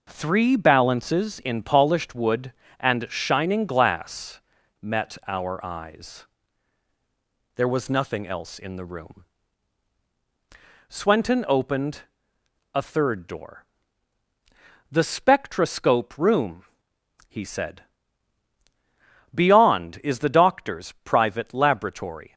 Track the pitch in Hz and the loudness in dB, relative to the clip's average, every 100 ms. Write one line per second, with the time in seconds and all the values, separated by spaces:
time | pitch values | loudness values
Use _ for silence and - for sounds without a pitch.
0 | - - 151 202 240 262 160 135 127 123 | -20 -10 0 2 2 4 6 6 4 0
1 | - 165 214 - 135 117 - 143 147 143 | 0 -2 -2 -8 -6 -6 2 4 4 0
2 | - 123 113 117 131 _ _ _ 127 120 | -4 -4 -2 -2 -4 _ _ _ 0 0
3 | 110 - - 139 165 214 208 131 117 85 | -2 -8 -2 0 0 -2 0 2 2 2
4 | - - - - _ _ _ _ 104 110 | -8 -16 -16 -20 _ _ _ _ -6 -4
5 | 107 - - 95 92 92 92 85 80 80 | -6 -12 -8 -6 -6 -8 -8 -10 -12 -16
6 | - - - _ _ _ _ _ _ _ | -20 -20 -20 _ _ _ _ _ _ _
7 | _ _ _ _ _ - 123 127 - 135 | _ _ _ _ _ -4 -2 -2 -2 -4
8 | 135 104 95 90 82 - 98 92 90 87 | -2 -6 -6 -8 -10 -14 -12 -10 -10 -12
9 | 78 - _ _ _ _ _ _ _ _ | -14 -20 _ _ _ _ _ _ _ _
10 | _ _ _ _ _ - - _ _ - | _ _ _ _ _ -20 -20 _ _ -4
11 | 202 214 214 254 202 135 127 135 143 - | 2 2 2 0 2 0 0 -4 -4 -8
12 | - _ _ _ _ _ _ 139 - 156 | -20 _ _ _ _ _ _ -6 -4 -2
13 | 139 104 85 80 78 - _ _ _ _ | 0 -2 -8 -12 -14 -20 _ _ _ _
14 | _ _ _ _ _ _ - _ _ 151 | _ _ _ _ _ _ -20 _ _ -2
15 | 156 - - 277 - - 165 - 151 120 | -2 0 4 4 2 -2 -2 0 2 2
16 | - - 180 208 104 85 _ _ _ _ | 0 -2 0 2 -2 -8 _ _ _ _
17 | _ _ _ 113 95 - 80 - _ _ | _ _ _ -12 -8 -6 -8 -10 _ _
18 | _ _ _ _ _ _ _ _ _ _ | _ _ _ _ _ _ _ _ _ _
19 | _ _ _ 123 180 208 226 98 85 - | _ _ _ 0 6 8 6 4 -4 -8
20 | 143 123 143 151 180 - - 85 - - | -6 -2 2 6 4 2 -10 -8 -12 -20
21 | - 127 110 101 107 123 143 127 101 - | 0 2 2 -2 -8 0 2 2 -4 -8
22 | 95 80 85 | -12 -12 -18